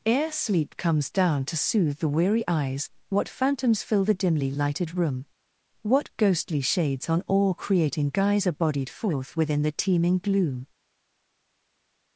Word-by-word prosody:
Ere 285 +8 +2
sleep 195 - -1
comes 155 -5 0
down 165 -8 +1
to 165 - -5
soothe 155 -2 +1
the 160 - 0
weary 185 +10 +2
eyes, 145 -5 -1 0.2
What 200 0 0
phantoms 260 -5 +1
fill 205 -3 +1
the 210 +2 +2
dimly 160 -7 0
lighted 145 +5 -2
room; 145 -6 -2 0.6
What 260 +7 +2
ghostly 180 -8 +1
shades 135 -2 0
on 165 +2 +1
awe 195 0 +3
creating 160 -5 0
guise 200 +3 +1
Are 170 -5 -1
bodied 145 -5 -1
forth 145 -11 -4
within 155 -2 +1
the 150 0 0
teeming 180 +1 +2
gloom. 175 -10 -1
170 Hz, 150 wpm, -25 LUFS, 145-200 Hz, 0.6 s, awe